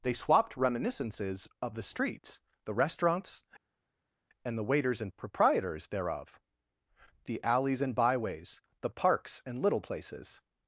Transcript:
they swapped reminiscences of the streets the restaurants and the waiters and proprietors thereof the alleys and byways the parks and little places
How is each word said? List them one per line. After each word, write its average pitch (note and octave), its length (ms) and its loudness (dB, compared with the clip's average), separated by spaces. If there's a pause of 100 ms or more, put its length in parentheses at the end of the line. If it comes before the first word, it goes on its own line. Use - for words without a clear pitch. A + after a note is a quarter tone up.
they B2+ 100 2
swapped - 440 4
reminiscences A#2+ 880 0 (140)
of A2+ 140 -4
the A2 80 -6
streets - 560 -4 (260)
the G#2+ 80 -4
restaurants E3 720 2 (960)
and A#2 160 -4
the G#2+ 40 -2
waiters B2+ 380 2
and G2 140 -6
proprietors G#2+ 720 0
thereof E2+ 540 -4 (880)
the A2+ 180 -6
alleys C3 360 2
and C3 140 -2
byways A2+ 640 0 (200)
the A2+ 100 -4
parks - 540 0
and B2 160 -6
little E3 200 2
places - 600 -8 (260)